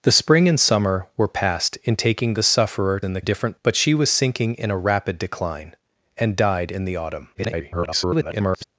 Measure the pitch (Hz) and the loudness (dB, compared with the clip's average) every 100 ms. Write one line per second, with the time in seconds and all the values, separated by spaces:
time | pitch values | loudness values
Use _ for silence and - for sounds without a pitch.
0 | - - - 160 180 156 - 107 101 92 | 4 2 4 6 6 4 4 2 2 0
1 | 92 - 104 - 98 85 - - - 113 | -4 -2 -2 0 -2 0 -4 -4 -2 0
2 | 117 110 117 110 - - 110 - 98 98 | 0 0 -2 0 2 2 2 0 0 0
3 | 95 92 - 101 117 - 120 - 156 151 | -2 -4 -2 -2 -2 0 0 2 0 2
4 | 143 - 131 - 113 117 110 95 98 101 | 2 2 0 0 -4 -2 -2 0 0 0
5 | - 85 92 - 87 78 78 - _ _ | 0 -6 -6 -6 -6 -6 -14 -20 _ _
6 | _ - 113 98 104 92 87 95 95 87 | _ -2 -2 2 2 2 -4 -4 -4 -4
7 | 80 76 - - 98 82 - 87 85 - | -6 -8 -12 -10 -6 -6 -6 -6 -4 -2
8 | 90 160 - 107 98 92 - | 0 0 -2 -2 -2 -2 -6